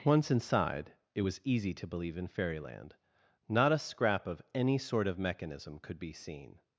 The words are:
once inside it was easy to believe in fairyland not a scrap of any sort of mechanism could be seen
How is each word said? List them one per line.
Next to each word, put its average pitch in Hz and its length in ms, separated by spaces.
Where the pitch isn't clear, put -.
once 151 280
inside 87 640
it 104 80
was 95 240
easy 107 300
to - 120
believe 85 300
in 90 100
fairyland 78 720
not 127 240
a 156 40
scrap 107 500
of 85 140
any 131 220
sort 113 300
of 90 120
mechanism 78 600
could 82 200
be 80 140
seen 71 480